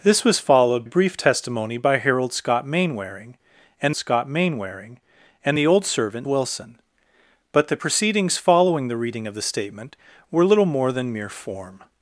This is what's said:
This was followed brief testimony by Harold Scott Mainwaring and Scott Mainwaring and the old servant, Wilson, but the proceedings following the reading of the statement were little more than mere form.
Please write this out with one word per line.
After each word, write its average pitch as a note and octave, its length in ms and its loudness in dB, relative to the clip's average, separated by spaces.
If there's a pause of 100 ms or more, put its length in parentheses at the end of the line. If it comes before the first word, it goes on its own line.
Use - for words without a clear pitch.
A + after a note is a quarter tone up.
This G#3 220 2
was A3 140 4
followed B2 440 4
brief F3 320 0
testimony A#2 640 -2
by C3+ 220 0
Harold B2+ 340 0
Scott B2 320 -2
Mainwaring A#2+ 720 -4 (440)
and C#3+ 160 0
Scott B2 320 -2
Mainwaring A#2+ 720 -4 (440)
and C#3+ 140 0
the D3 120 2
old G3 180 4
servant, A#2 420 -4
Wilson, C3+ 500 -4 (760)
but D3 160 4
the C#3+ 80 -2
proceedings G3+ 580 0
following E3+ 540 2
the A#2 80 -4
reading A#2 280 -6
of G#2 80 -8
the G#2 80 -8
statement G#2 540 -8 (360)
were E3 120 2
little G3+ 220 4
more C3 260 0
than B2+ 220 -4
mere G#2 160 -8
form. F#2+ 500 -14 (220)